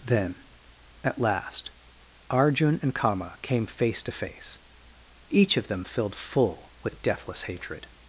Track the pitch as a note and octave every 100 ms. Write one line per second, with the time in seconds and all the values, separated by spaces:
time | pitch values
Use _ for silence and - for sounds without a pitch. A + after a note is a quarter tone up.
0 | B2 A#2 F2+ - - - - - - -
1 | C3 - A#2 F#2+ - - - - - -
2 | - - - B2+ D3 C#3 D#3 D3+ C#3 -
3 | A2+ G2 F2 - - B2 A2 - A#2 G#2
4 | - - F2 - - - - - - -
5 | - - - G3+ F#3+ - - F#2+ F#2 -
6 | G#2 - - C#3 A2 E2 - - - -
7 | A#2+ G2 - F2+ - F2+ - D#2+ - -